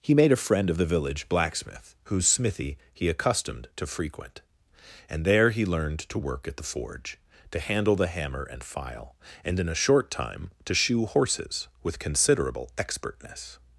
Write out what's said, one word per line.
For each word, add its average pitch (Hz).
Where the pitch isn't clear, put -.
He 151
made 151
a -
friend 98
of 80
the 90
village 73
blacksmith, -
whose 92
smithy 82
he -
accustomed 71
to -
frequent, -
and 80
there 107
he 110
learned 80
to -
work 67
at 69
the -
forge, -
to 85
handle 104
the 92
hammer 71
and 62
file, 60
and 90
in 85
a 82
short 139
time -
to -
shoe 117
horses -
with 85
considerable 67
expertness. -